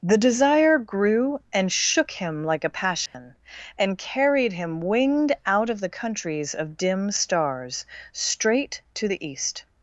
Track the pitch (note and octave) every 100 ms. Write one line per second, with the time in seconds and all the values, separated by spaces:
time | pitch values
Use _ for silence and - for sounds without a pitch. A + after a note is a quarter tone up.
0 | F3 G#3+ B3 A#3+ C#4 D4+ D#4 D#4 A3 G3
1 | G#3 A3 C4 C#4+ _ G3 F#3+ - - -
2 | D4+ - F3 D#3 D#3 D#3 D#3+ - F#3+ E3
3 | - B2+ B2 - - - - - G3 F#3+
4 | - C4 C#4 C#4 A#3+ F3 E3+ E3 F3 A3+
5 | C4+ D4 D4+ C#4 - G3+ A3+ G#3+ F#3+ -
6 | A#3 G#3 E3+ D3+ D3 - D#3 D#3 F#3 F#3+
7 | G3+ G3+ - F3 D3 C3 B2+ - - -
8 | - - - - A3 B3 C#4+ - _ -
9 | G#3+ F#3+ D3+ C3+ - - - _